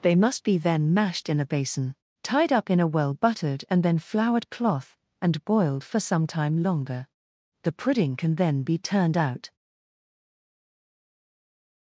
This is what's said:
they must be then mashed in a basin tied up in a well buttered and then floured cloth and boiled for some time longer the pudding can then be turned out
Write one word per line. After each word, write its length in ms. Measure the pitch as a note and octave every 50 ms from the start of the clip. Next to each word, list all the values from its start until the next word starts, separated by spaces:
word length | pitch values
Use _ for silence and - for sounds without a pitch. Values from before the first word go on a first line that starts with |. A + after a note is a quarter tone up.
they 140 | - F3 F3
must 280 | F3+ G#3 B3 C4 - _
be 140 | A3 G3
then 360 | E3+ D3+ F3 E3 D#3 D3+ D3+ E3+
mashed 360 | G#3 G#3+ F#3+ E3+ - - -
in 100 | D#3 D3
a 60 | C#3+
basin 480 | - D#3 C#3+ C3+ - - C#3 C3 B2+ C3+ _ _ _ _ _ -
tied 280 | - A#3 C#4+ E4 D#4+
up 200 | C#4+ A3 - -
in 80 | F#3 F3
a 80 | F3
well 260 | D#3+ D3+ D#3+ D3 C#3 C#3
buttered 500 | - - A#3 A3 - E3 D3 C3+ C#3 - _
and 140 | F#3+ F3+ E3+
then 160 | F3 E3 D#3+
floured 500 | - - - G#3+ A3+ A#3 A#3 A#3 - _
cloth 480 | - - A#3+ A3+ E3 C3+ - _ _ _ _ _ _ _
and 220 | - F3 D3+ D3+ _
boiled 380 | - G#3+ A3 F#3 C#3+ C3+ C#3 -
for 160 | - - A3
some 260 | - - F#3+ D#3+ D#3+
time 380 | D#3 - D#3+ D3+ D3 D#3 E3+ E3+
longer 420 | G3 F3+ D3 C3 B2+ B2+ B2+ C3 _ _ _ _ _ _ _ _ _ _ _
the 100 | - E3+
pudding 440 | - - - B3+ C#4 B3 E3+ C3+ B2+
can 200 | - - D#3+ D#3+
then 280 | D#3 F#3 E3 C#3+ C3+ C3
be 160 | D3 E3 E3+
turned 380 | - - G3+ G3+ F3+ E3 D#3
out 340 | F3 D#3 C3 A#2+ - - - _ _ _ _ _ _ _ _ _ _ _ _ _ _ _ _ _ _ _ _ _ _ _ _ _ _ _ _ _ _ _ _ _ _ _ _ _ _ _ _ _ _ _ _ _ _ _ _ _